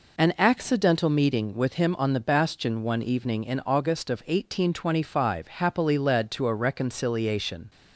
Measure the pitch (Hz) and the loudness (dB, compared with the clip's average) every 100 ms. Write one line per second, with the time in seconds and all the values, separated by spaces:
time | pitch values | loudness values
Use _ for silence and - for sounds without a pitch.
0 | _ - 165 - 202 247 - 240 185 165 | _ 2 2 4 2 2 0 2 4 4
1 | 165 147 143 127 107 98 127 - 170 180 | 2 4 2 2 -2 0 -2 2 0 0
2 | 135 131 113 147 135 - 123 113 113 117 | 0 0 2 2 2 -2 -2 -2 -2 -2
3 | 113 123 123 110 110 135 - 139 147 160 | -2 -2 -2 -4 -2 -4 0 0 0 -4
4 | - 120 - 180 - - 175 170 170 160 | -4 -6 -2 -4 -2 -2 -2 0 -2 -2
5 | 151 147 123 85 - - 175 - 160 147 | 0 0 0 -2 -8 -2 -2 0 0 2
6 | 139 120 110 - 123 107 123 - 127 - | 2 2 0 -2 -2 0 -2 -2 -4 -2
7 | 123 113 110 107 - 85 - _ - | -2 0 0 -2 -4 -10 -14 _ -20